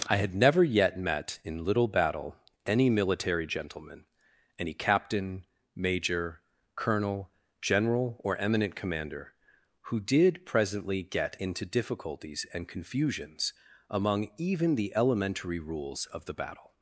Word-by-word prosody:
I 105 - +4
had 100 -1 0
never 140 - +8
yet 110 - +4
met 95 - -2
in 80 +1 -7
little 120 +6 +3
battle 105 - 0 0.3
any 125 +6 +5
military 95 -6 +1
gentleman, - - -7 0.5
any - - -4
captain, 100 -2 0 0.3
major, 85 -2 -1 0.3
colonel, 100 -3 -1 0.3
general, 115 +4 +2
or 95 -2 -1
eminent 105 -2 +1
commander, 80 -6 -6 0.5
who 115 - -3
did 165 - +4
presently 100 -3 0
get - - -3
into 95 -2 -4
difficulties 90 -7 -4
and 85 -1 -6
confusions 90 - -2 0.4
among 105 +1 0
even 170 -3 +1
the 100 -3 -2
elementary 95 -7 +1
rules 75 -4 -6
of - - -11
the - - -7
Battle. - - -9
100 Hz, 125 wpm, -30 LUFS, 90-115 Hz, 0.5 s, never